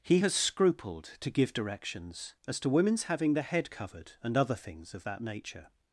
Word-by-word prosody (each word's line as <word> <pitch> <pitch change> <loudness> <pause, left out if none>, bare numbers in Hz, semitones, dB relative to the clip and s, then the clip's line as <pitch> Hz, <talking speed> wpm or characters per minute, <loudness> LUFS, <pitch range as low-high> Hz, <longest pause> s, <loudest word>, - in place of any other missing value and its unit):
He 175 +2 +6
has 195 -1 +3
scrupled 110 - +2
to - - -4
give 135 -2 +2
directions 100 -5 -7
as - - -3
to 140 - 0
women's 205 +11 +4
having 160 -3 +1
the 155 - +2
head 165 +3 -2
covered, 90 -6 -12
and 115 +2 -2
other 135 -2 +3
things 80 -4 -15
of 100 -3 -13
that 100 +2 -7
nature. 110 -2 -9
125 Hz, 190 wpm, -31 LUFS, 100-165 Hz, -, He